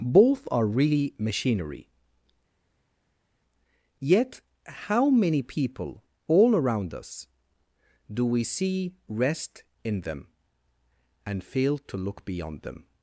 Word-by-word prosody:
Both 215 - +6
are 115 -2 +2
really 140 +6 +2
machinery; 110 - -2 2.1
yet 190 - +2 0.5
how 240 +7 +4
many 170 - +4
people 130 -5 -5 0.2
all 210 +8 +7
around 115 - 0
us - - -11 0.8
do 120 +3 0
we 120 0 +1
see 190 +6 -2
rest 125 +9 -3 0.2
in 105 -4 -3
them 80 -4 -9 1.0
and 100 -2 -5
fail 135 - -1
to 95 - -7
look 100 +2 -7
beyond 85 -6 -8
them! - - -12
130 Hz, 105 wpm, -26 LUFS, -, 2.1 s, all